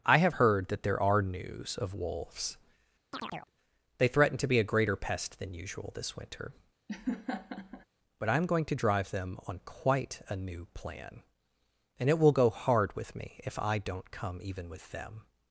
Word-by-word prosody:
I - - +10
have 175 -2 +5
heard 105 -8 +4
that 105 - -4
there 100 -1 0
are 100 +1 +5
news 90 -2 -6
of 95 - -4
wolves, 100 - -5 1.4
they 125 - +6
threaten 145 +1 +5
to 140 - -1
be 125 -3 +5
a - - +1
greater 110 -1 +3
pest - - -5
than 95 -1 -8
usual 90 +3 -9
this - - -6
winter, - - -11 1.7
but - - -3
I 135 - +5
am 175 +3 +2
going 170 -3 +2
to 150 - -2
drive 100 -5 +1
them 95 0 -6
on 90 -2 -8
quite 130 -1 -1
a 105 - -4
new 90 -2 -9
plan, - - -12 0.8
and 125 - 0
it 160 +1 +5
will 150 -1 +10
go 130 -4 +6
hard - - +2
with - - -9
me - - -12
if - - -7
I 105 0 0
don't 95 -1 -8
come 90 -2 -8
even 95 -3 -9
with 80 - -15
them. 110 0 -11
105 Hz, 180 wpm, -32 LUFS, 95-130 Hz, 1.7 s, I